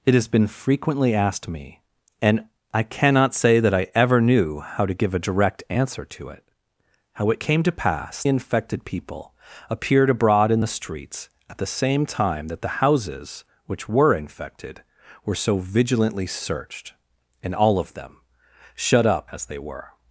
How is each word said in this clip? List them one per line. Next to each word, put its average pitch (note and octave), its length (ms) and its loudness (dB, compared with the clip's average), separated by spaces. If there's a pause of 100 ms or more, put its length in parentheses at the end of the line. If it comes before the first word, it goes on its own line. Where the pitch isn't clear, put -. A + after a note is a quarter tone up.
It B2+ 120 4
has A#2 120 2
been A2 200 2
frequently C#3 640 -2
asked G2+ 340 0
me, C#2+ 360 -12 (400)
and A2 220 2 (280)
I A2 80 0
cannot C3+ 540 2
say A#2 240 4
that G#2+ 140 4
I F#2 200 0
ever B2 260 4
knew A2 400 2
how G2 280 -4
to F#2 80 -4
give F#2+ 180 -2
a F#2 60 -2
direct F#2+ 500 0
answer A#2+ 360 -4
to - 240 -16
it, D2 140 -18 (720)
how G#2+ 160 0
it A2+ 100 0
came D#3 220 0
to E3+ 100 2
pass D#2 560 -4
infected A#2+ 580 -2
people - 480 -10 (380)
appeared C3+ 400 4
abroad G#2+ 400 4
in A2+ 80 4
the A2+ 100 0
streets - 640 -12 (200)
at - 100 -18
the F#2+ 80 -4
same C#3 380 0
time D#2+ 440 -2
that E2 120 -8
the - 220 -6
houses F#2+ 640 -2 (220)
which - 200 -8
were C3 260 4
infected - 680 -8 (420)
were G2+ 120 -2
so G2+ 220 0
vigilantly A2 680 0
searched, - 680 -10 (460)
and F#2 140 -6
all G#2 240 4
of - 140 -6
them - 300 -16 (520)
shut A#2 320 2
up E2+ 260 0
as - 140 -12
they D2 120 -10
were. C#2+ 340 -12 (180)